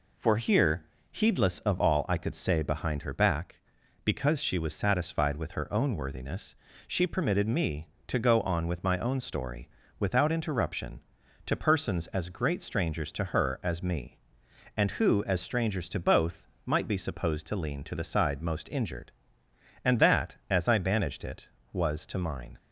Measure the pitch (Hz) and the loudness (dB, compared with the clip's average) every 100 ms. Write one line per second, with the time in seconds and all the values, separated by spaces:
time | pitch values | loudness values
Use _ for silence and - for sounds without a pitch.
0 | _ _ 117 107 113 196 85 80 - _ | _ _ 2 2 4 6 6 2 -4 _
1 | _ - 226 170 98 - 107 95 90 76 | _ 0 2 4 2 2 0 4 4 4
2 | - 87 - - - 82 76 76 82 73 | 2 -2 -2 -2 2 2 2 -2 -2 -2
3 | 73 69 101 73 - - _ _ _ _ | -4 2 2 2 -6 -16 _ _ _ _
4 | - - 139 160 - 90 80 - 104 92 | -4 0 0 0 0 -2 -2 0 0 0
5 | 80 - 73 73 80 - 76 107 139 85 | 0 0 0 0 -4 -4 -2 -2 0 -2
6 | 67 67 65 85 - - _ - - - | -4 -6 -6 -6 -6 -12 _ -20 -8 0
7 | 180 - 143 98 104 139 123 73 - _ | 0 0 2 2 2 0 0 -4 -10 _
8 | - 123 120 117 - 85 85 87 95 92 | -6 0 4 4 2 0 0 -2 0 0
9 | 110 135 - 69 64 60 64 _ _ _ | -2 -4 -4 -4 -6 -8 -14 _ _ _
10 | 98 120 151 165 156 131 82 - 58 57 | 0 2 2 0 -2 -2 -2 -2 -8 -12
11 | _ _ _ _ - - - 156 - 90 | _ _ _ _ -4 0 2 2 2 0
12 | - 95 87 - 127 180 - 110 85 80 | 0 -4 -4 -2 -2 -2 -2 0 0 -2
13 | 78 - 92 117 69 67 90 85 90 80 | -4 -4 0 0 0 0 -2 -2 -2 -2
14 | 60 _ _ _ _ - - - 101 - | -4 _ _ _ _ -20 -10 -2 -2 2
15 | 220 104 101 92 - 123 113 98 - 92 | 2 2 2 -2 0 -2 -2 -2 -4 -2
16 | 131 156 82 - - _ - 160 - 98 | 2 2 2 -4 -20 _ -4 -2 0 -2
17 | - - 85 78 - 107 78 71 71 80 | -2 -2 -2 -2 -4 -4 -4 -6 -6 -6
18 | 82 107 82 69 82 78 - 143 98 60 | -2 2 2 0 -2 -4 -4 -4 -4 -6
19 | - _ _ _ _ _ _ - 131 120 | -12 _ _ _ _ _ _ -4 0 4
20 | 165 95 - - _ 92 85 113 90 107 | 4 2 -2 -10 _ 2 4 2 2 0
21 | 76 - 67 69 - _ _ 92 82 76 | 0 -4 -8 -10 -14 _ _ -2 0 -2
22 | - 95 85 67 58 58 _ | -4 -4 -4 -6 -10 -16 _